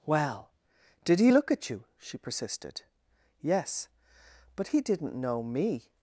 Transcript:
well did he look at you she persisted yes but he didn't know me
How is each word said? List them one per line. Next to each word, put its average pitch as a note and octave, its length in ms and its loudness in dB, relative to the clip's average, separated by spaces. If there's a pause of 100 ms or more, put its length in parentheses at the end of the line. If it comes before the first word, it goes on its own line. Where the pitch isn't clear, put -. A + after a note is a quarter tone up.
well D3 460 0 (520)
did F3 160 4
he A#3+ 120 8
look C#4 220 6
at - 180 -2
you G2+ 160 -8 (120)
she - 200 -16
persisted - 680 -10 (580)
yes - 480 -4 (640)
but G3 140 -6
he D4+ 120 2
didn't E3+ 340 -2
know A#2+ 280 -2
me C3 480 -4 (120)